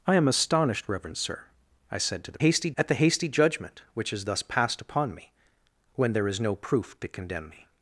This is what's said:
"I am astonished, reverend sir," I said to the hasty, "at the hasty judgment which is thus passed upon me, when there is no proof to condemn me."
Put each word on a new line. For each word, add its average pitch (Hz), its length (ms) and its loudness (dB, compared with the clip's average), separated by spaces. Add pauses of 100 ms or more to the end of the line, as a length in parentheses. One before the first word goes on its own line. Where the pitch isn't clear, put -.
"I 185 80 6
am 160 120 6
astonished, 135 600 2
reverend 87 280 -6
sir," - 280 -8 (460)
I 98 60 -6
said 92 260 -2
to - 80 -14
the - 80 -18
hasty, 160 400 2
"at - 100 2
the 147 80 2
hasty 160 340 2
judgment 151 540 0 (100)
which - 200 -4
is 98 120 -6
thus 98 180 -4
passed - 380 -2
upon 147 320 -2
me, - 200 -18 (640)
when 120 180 2
there 104 140 2
is 98 140 -2
no 107 140 0
proof - 460 -2
to 95 60 -6
condemn 85 420 -8
me." - 180 -20 (160)